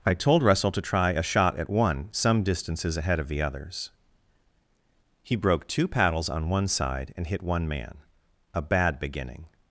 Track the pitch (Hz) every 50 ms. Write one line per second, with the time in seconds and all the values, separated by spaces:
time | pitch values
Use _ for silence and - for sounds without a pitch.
0 | _ 95 95 - - 143 156 170 139 107 95 - - 98 - 101 85 - - 95
1 | 90 90 87 76 85 - - 104 92 90 - 76 80 - 101 107 117 95 73 67
2 | - - - - - 117 113 110 98 98 90 - - - 82 - - 85 80 82
3 | 80 95 90 80 73 71 76 73 76 73 67 69 71 87 - - - - _ _
4 | _ _ _ _ _ _ _ _ _ _ _ _ _ _ _ _ _ _ _ _
5 | _ _ _ _ _ - 123 104 95 98 87 76 - - - - 127 117 - 127
6 | 98 87 80 82 82 - - 80 80 82 92 98 98 95 - - 73 65 65 67
7 | 65 - - - 85 78 101 - - 87 87 85 82 78 76 69 55 - - -
8 | _ _ _ _ _ _ _ _ _ _ - 85 76 - 101 92 90 85 73 67
9 | 69 69 69 71 65 62 62 65 82 - _ _ _ _